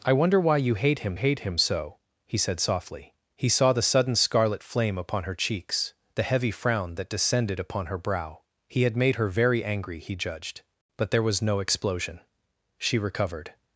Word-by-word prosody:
"I 130 - +4
wonder 175 +8 +5
why 160 -4 +4
you 125 -4 +2
hate 140 +6 +2
him 100 -4 -5
hate 135 +8 0
him 90 -5 -6
so," 80 - +1 0.3
he - - -4
said - - 0
softly. - - -3 0.2
He 125 - -1
saw 130 +2 +6
the 120 - 0
sudden 130 -1 +4
scarlet 110 -2 +3
flame 110 -6 -1
upon 95 +2 -4
her 95 -1 -6
cheeks, 95 -1 -2 0.2
the - - 0
heavy 125 -4 0
frown 100 -6 -2
that 95 - -7
descended 105 -1 +1
upon 95 0 -5
her 95 - -5
brow. 85 -4 -5 0.3
He 125 - 0
had 120 -2 +1
made 130 +1 +3
her 110 -2 0
very 115 +4 +2
angry, 95 -5 -5
he 100 - -8
judged. 90 - -7 0.4
But - - -2
there 115 - +4
was 110 -3 +1
no 105 -2 0
explosion. 90 -3 -1 0.6
She 120 - +1
recovered. 105 -3 -4
110 Hz, 190 wpm, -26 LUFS, 95-125 Hz, 0.6 s, saw